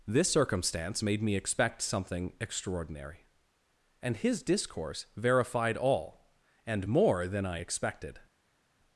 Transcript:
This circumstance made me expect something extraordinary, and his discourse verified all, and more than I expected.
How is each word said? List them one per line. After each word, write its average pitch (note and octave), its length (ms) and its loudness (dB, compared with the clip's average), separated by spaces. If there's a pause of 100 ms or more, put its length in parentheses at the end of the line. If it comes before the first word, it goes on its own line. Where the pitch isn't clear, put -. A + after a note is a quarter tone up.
This C3 260 2
circumstance F2+ 720 0
made G#2 200 2
me G#2+ 140 2
expect - 460 0
something F#2 580 -4
extraordinary, E2 840 -6 (760)
and B2 140 -2
his A#3 280 0
discourse - 640 -2 (100)
verified A#2 600 2
all, A2+ 540 0 (340)
and G2+ 220 -2
more G#2+ 420 4
than G2 180 -2
I E2+ 140 -4
expected. E2+ 640 -6 (760)